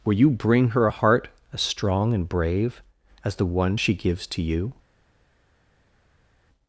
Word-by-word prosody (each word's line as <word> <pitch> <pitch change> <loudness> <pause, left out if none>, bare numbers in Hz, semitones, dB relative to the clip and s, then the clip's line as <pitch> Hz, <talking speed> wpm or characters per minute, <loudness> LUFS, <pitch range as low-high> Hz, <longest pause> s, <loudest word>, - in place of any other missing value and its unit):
Will 105 - +1
you 135 +9 +6
bring 120 +1 +3
her 115 -2 +3
a - - +5
heart 105 - +3 0.2
as - - -6
strong 105 +4 0
and 90 -6 -2
brave 90 +7 -2 0.4
As 100 -2 -4
the 100 - 0
one 90 +4 0
she 115 -1 +2
gives 90 0 -3
to - - -6
you? 85 +8 -3
100 Hz, 155 wpm, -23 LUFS, 90-115 Hz, 0.4 s, you